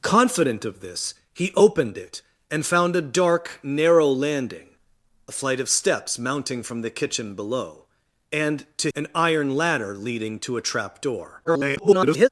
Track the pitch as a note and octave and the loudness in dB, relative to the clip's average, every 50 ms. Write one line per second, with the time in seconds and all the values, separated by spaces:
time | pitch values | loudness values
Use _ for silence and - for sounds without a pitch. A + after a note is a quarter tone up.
0 | - - F#3+ A3+ B3 A#3+ - F3+ D#3 C3 A2+ G#2 - A2 G2 - F#2+ F2+ F2 - | 0 4 4 4 4 4 2 0 0 0 0 -4 -6 -10 -10 -10 -18 -12 -10 -8
1 | - - - _ _ _ _ - F3 F#3+ - - G3 G#3+ G#3 E3 C3+ A2 F2+ F#2+ | -8 -8 -10 _ _ _ _ -4 -4 0 6 6 6 6 6 2 -2 -2 -6 -10
2 | F2+ - - - _ _ _ _ _ _ D3+ D#3 D3 - F3+ F3 F3 F3 F3 F3+ | -16 -14 -18 -18 _ _ _ _ _ _ -4 -4 -2 2 2 2 2 4 0 0
3 | D#3 C3+ A2+ F3+ F3+ E3+ E3+ E3+ E3+ - - - - C#3 C#3 D3 D#3 E3 E3+ E3 | -2 0 0 2 4 4 2 2 0 -8 -16 -12 -8 -4 -2 2 4 6 6 6
4 | D#3 C#3+ C3+ C3 C#3+ D3+ D3+ C#3 B2+ G#2+ F2 D#2+ - _ _ _ _ _ _ _ | 6 4 2 2 0 -2 -2 -2 -4 -6 -10 -14 -18 _ _ _ _ _ _ _
5 | _ _ _ _ _ - - - C3+ C3+ C3 B2+ C3 - - - - G3 D#3 G#2 | _ _ _ _ _ -12 -10 -6 -2 -2 -2 -2 0 -2 -2 2 2 0 0 0
6 | - - - - A#2+ B2+ C#3 D3 C3 - C3 A#2+ A2 - A#2+ A#2 A2+ A2+ - - | -2 -8 -8 -4 -4 -4 -4 -4 -4 -6 -8 -8 -8 -8 -8 -6 -6 -8 -4 -4
7 | D3 C#3 - - A#2 G#2 G2 F#2 G#2 G#2 B2 C3 G2+ D#2+ D2+ - _ _ _ _ | -4 -4 -4 -6 -6 -8 -10 -10 -6 -4 -4 -4 -6 -8 -12 -20 _ _ _ _
8 | _ _ _ _ _ _ - D3+ D3+ D3+ D3+ C#3 - _ _ - - D#3 - D3 | _ _ _ _ _ _ -4 -2 0 -2 -2 -4 -8 _ _ -4 -4 -4 -4 -4
9 | D3 - - E3 E3 E3 D#3+ D#3 C#3+ C#3 C3 C#3+ E3 E3+ D#3+ C3 G#2+ G2 G2+ G2 | -8 -4 -2 0 2 2 2 0 0 0 0 0 0 0 0 -2 -2 -6 -8 -8
10 | G#2 B2 A#2+ A2+ A2 A2 A2 G#2 - - B2 A2+ - - - A#2+ G#2 F#2+ - - | -6 -6 -4 -4 -4 -6 -6 -8 -6 -6 -6 -4 -4 -4 -4 -4 -6 -6 -10 -6
11 | - C#3+ A#2+ F#2 D#2+ - - - _ E3 E3 C#3+ C3+ C#3+ C#3 - - - G3 F#3 | -4 -4 -4 -4 -8 -14 -18 -8 _ 0 0 2 2 -2 -4 0 4 4 6 6
12 | F3+ C#3+ D#3 D3 A3 C4+ | 6 2 4 4 4 4